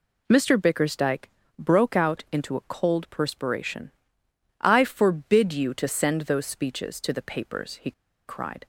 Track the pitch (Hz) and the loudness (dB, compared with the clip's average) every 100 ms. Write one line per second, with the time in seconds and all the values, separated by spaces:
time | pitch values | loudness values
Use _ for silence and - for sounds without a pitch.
0 | _ _ _ 254 - 247 175 - 151 - | _ _ _ 2 4 2 2 2 -2 0
1 | 139 131 - _ _ - 151 180 240 185 | -2 -2 -10 _ _ -8 2 4 4 2
2 | 160 160 - 151 - 131 _ - 175 170 | 0 -2 -6 -6 -4 -8 _ -2 0 0
3 | 165 - 151 - 131 120 - - - _ | -4 -4 -4 -4 -4 -4 -6 -10 -14 _
4 | _ _ _ _ _ _ - 233 262 - | _ _ _ _ _ _ 4 4 4 2
5 | 202 160 - 214 196 143 131 131 139 - | 2 2 2 4 4 0 -2 -2 -4 0
6 | 151 156 151 139 - - 135 - - - | 0 0 0 -2 -2 -6 -6 -4 -10 -6
7 | - 135 - - - - - - - _ | -6 -6 -8 -10 -8 -10 -10 -10 -12 _
8 | _ _ - - 73 - | _ _ -18 -10 -10 -10